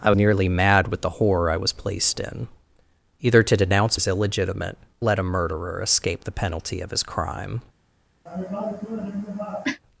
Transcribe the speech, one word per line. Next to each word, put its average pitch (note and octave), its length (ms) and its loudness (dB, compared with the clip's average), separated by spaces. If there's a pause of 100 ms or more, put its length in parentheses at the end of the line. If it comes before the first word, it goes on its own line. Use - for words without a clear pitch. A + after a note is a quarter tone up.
I G#2 100 6
nearly G2+ 340 6
mad F#2 420 4
with - 120 -4
the F2+ 80 -2
horror F2 400 2
I E2 80 0
was - 140 -2
placed - 480 -4
in, - 280 -8 (720)
either A#2+ 200 8
to A2+ 140 4
denounce G2+ 420 2
as - 140 -2
illegitimate G2 680 -2 (200)
let A2 200 2
a F#2+ 40 -2
murderer F2 580 -4
escape - 440 -2
the - 60 -6
penalty F2+ 500 -4
of F2+ 100 -8
his - 120 -4
crime. G2+ 600 -6 (2250)